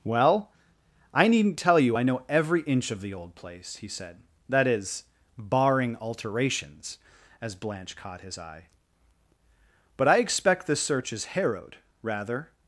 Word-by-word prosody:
"Well, 120 - +3 0.6
I - - +6
needn't 215 -6 +3
tell 175 -1 +5
you 120 -5 +3
I 120 - 0
know 130 0 0
every 160 +3 +2
inch 130 -4 -1
of 110 -4 -7
the 100 -1 -9
old 85 -2 -14
place," 90 0 -14
he 105 - -15
said; 90 -3 -11 0.3
"that 135 0 +3
is, 105 -6 -2 0.3
barring 130 +1 +1
alterations," 115 - -5 0.4
as 115 -4 -9
Blanche 95 -1 -10
caught 90 -3 -14
his 95 -1 -11
eye. 80 0 -16 1.3
"But 135 +2 +3
I - - +7
expect 185 -6 +2
this 150 -1 0
search 140 -5 -2
is 110 - -6
harrowed, - - -4 0.3
rather?" 115 +7 -6
115 Hz, 150 wpm, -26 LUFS, 100-135 Hz, 1.3 s, I